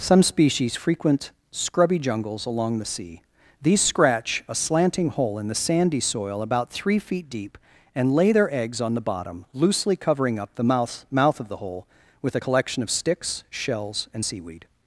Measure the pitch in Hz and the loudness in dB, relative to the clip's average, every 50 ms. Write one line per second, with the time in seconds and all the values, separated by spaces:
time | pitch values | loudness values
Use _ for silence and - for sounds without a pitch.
0 | - - 190 185 180 - - - 156 139 - - 131 117 - - - 170 170 - | 4 6 6 6 6 6 4 4 4 4 4 0 -2 -2 -4 -4 -2 -2 -2 0
1 | - 160 143 139 - - _ _ _ _ - - - - - 175 175 170 185 170 | 2 2 2 2 -2 -10 _ _ _ _ -10 -8 -8 -4 4 4 4 4 4 0
2 | 139 131 110 110 107 107 107 107 - 127 117 117 113 113 117 110 104 - - - | 0 -2 -2 -2 -4 -6 -8 -8 -6 -4 -2 -2 -2 0 -2 -4 -4 -6 -8 -10
3 | 95 85 82 - _ _ _ _ _ _ _ _ 139 156 202 202 - - - - | -10 -14 -16 -18 _ _ _ _ _ _ _ _ 2 2 4 4 2 0 4 4
4 | 160 135 120 113 - - - - - - 117 - - - 160 160 175 185 - - | 4 4 4 0 -2 -6 -8 -8 -8 -6 -6 -6 -2 0 2 2 2 2 2 0
5 | 175 147 - - 131 110 104 107 104 107 110 - - - 165 170 180 180 147 123 | -2 -2 0 0 -2 -2 -2 -4 -4 -4 -4 -4 -2 0 2 2 2 2 0 0
6 | - - - 117 101 98 101 104 110 110 123 120 120 - - - - 196 208 208 | -2 -2 -4 -4 -4 -4 -4 -6 -2 0 0 -2 -2 -4 -8 -6 -2 0 0 0
7 | - - 185 180 165 135 120 110 98 101 - - _ _ _ _ _ _ _ 139 | 0 -4 -6 -6 -6 -8 -10 -10 -10 -10 -14 -20 _ _ _ _ _ _ _ 0
8 | 127 131 135 156 180 208 220 214 208 180 143 131 113 117 120 110 120 113 117 117 | 0 2 4 4 4 6 6 4 4 2 0 -2 -4 -4 -4 -4 -2 -2 -2 -2
9 | 110 113 98 90 90 92 87 90 92 _ - 131 156 196 196 - - 208 190 - | -2 -2 -4 -4 -6 -10 -12 -14 -16 _ -2 0 2 2 2 0 0 0 -2 0
10 | - 165 151 139 135 123 113 107 101 - _ - 117 120 131 123 120 - - - | 0 0 0 2 0 0 0 -4 -6 -8 _ 0 2 2 4 2 0 -4 -6 -16
11 | - _ 135 131 135 151 139 - 120 104 98 - 107 92 90 90 - _ _ _ | -12 _ 2 4 4 4 2 0 -8 -10 -10 -10 -8 -8 -10 -10 -12 _ _ _
12 | _ _ _ _ - 131 - 131 - 135 127 131 127 - - 135 117 - - - | _ _ _ _ -6 -4 -4 -2 -2 2 2 2 2 0 -4 -4 -4 -2 -4 -2
13 | - 165 - _ - - - - - _ - - - - 123 107 104 104 107 - | 0 -2 -2 _ -4 -10 -10 -10 -12 _ -10 -8 -4 -4 -4 -4 -6 -6 -8 -8
14 | - _ - 110 107 - 117 98 82 85 80 85 - _ _ _ _ | -8 _ -6 -6 -6 -6 -6 -8 -12 -12 -16 -16 -20 _ _ _ _